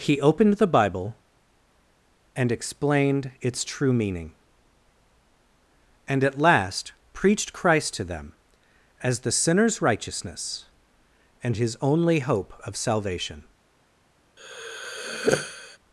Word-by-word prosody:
He 150 -2 +2
opened 205 +9 +5
the 205 -5 +2
Bible, 100 -4 +2 1.2
and 125 -2 0
explained 140 +2 0
its 125 0 -2
true 135 -3 -1
meaning, 95 -9 -2 1.8
and 135 0 +1
at 140 +1 0
last 130 - +3 0.2
preached 200 +2 +1
Christ 155 -4 +2
to 110 - -5
them 80 -5 -12 0.7
as 125 -2 0
the 120 +1 -4
sinner's 200 - +4
righteousness 115 -5 -3 0.8
and 120 -3 -2
his 120 0 -2
only 160 +3 +3
hope 130 -10 -2
of - - -10
salvation. 90 -7 -3
135 Hz, 100 wpm, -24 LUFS, 110-155 Hz, 1.8 s, opened